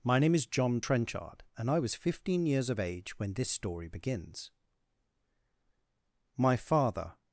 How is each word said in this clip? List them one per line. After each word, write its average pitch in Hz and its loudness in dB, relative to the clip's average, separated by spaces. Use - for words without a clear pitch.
My 123 4
name 156 6
is 156 2
John 123 2
Trenchard, 113 -2
and 113 -2
I 156 2
was 117 -4
fifteen 175 -2
years 135 2
of 113 0
age 90 -6
when 98 -4
this 127 -4
story 85 -6
begins. 85 -8
My 127 4
father 117 0